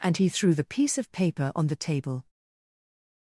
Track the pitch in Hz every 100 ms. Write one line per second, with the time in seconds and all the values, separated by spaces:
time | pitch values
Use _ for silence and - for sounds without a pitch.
0 | 185 165 185 - 196 151 - - 285 -
1 | 233 - 180 - 135 - 156 151 - 143
2 | 135 127 - _ _ _ _ _ _ _
3 | _ _